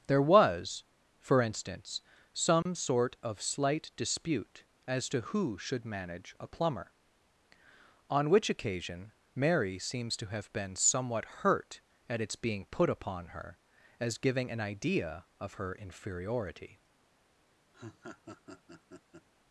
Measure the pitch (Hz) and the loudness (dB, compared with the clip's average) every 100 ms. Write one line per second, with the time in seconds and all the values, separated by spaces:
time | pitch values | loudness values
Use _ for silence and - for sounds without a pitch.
0 | - 139 143 202 143 87 92 - _ _ | 4 4 10 10 8 2 -4 -10 _ _
1 | _ _ - 131 113 104 - 90 - - | _ _ 4 6 6 -2 -8 -10 -10 -12
2 | _ - _ - - 165 180 175 - 123 | _ -20 _ -2 4 4 4 -4 2 2
3 | 120 - 117 104 - - 139 156 - - | 2 0 -6 -4 -4 0 0 0 -4 -6
4 | 117 - 165 131 - - _ _ - 131 | -4 -2 0 -2 -2 -16 _ _ -4 -4
5 | - 131 - 214 160 95 - 127 117 98 | 0 -2 0 0 0 -2 -4 -4 -4 -6
6 | 90 87 - - 131 - 165 110 - _ | -6 -10 -12 -16 -16 -2 0 0 -10 _
7 | _ _ _ _ _ - - - - _ | _ _ _ _ _ -20 -20 -20 -20 _
8 | _ 143 147 202 - - 113 92 - 87 | _ 0 6 4 4 -2 -2 -4 -6 -10
9 | 107 _ _ - 147 175 98 92 - 123 | -12 _ _ 0 2 2 0 -4 -6 -6
10 | 117 - 98 107 - 110 98 92 - 131 | -6 -6 -6 -6 -6 -6 -6 2 4 4
11 | 127 113 - - 196 143 - - _ _ | 0 -4 -6 0 2 2 0 -20 _ _
12 | - 117 107 - 120 101 90 - 165 113 | -6 -4 -4 -4 -4 -4 -6 0 2 2
13 | - 92 87 82 82 - _ _ _ _ | -6 -8 -10 -12 -12 -16 _ _ _ _
14 | 120 113 135 131 127 113 104 101 151 190 | -4 0 0 0 -4 -4 -6 -4 0 0
15 | 82 80 - _ 101 - 92 92 101 - | -2 -8 -16 _ -12 -6 -8 -8 -12 -12
16 | 107 90 95 123 90 - - - _ _ | -10 -8 -4 -4 -4 -10 -18 -20 _ _
17 | _ _ _ _ _ _ _ _ 117 _ | _ _ _ _ _ _ _ _ -18 _
18 | 117 110 - - - - _ - _ - | -20 -20 -20 -20 -20 -20 _ -20 _ -20
19 | _ 170 _ _ _ | _ -20 _ _ _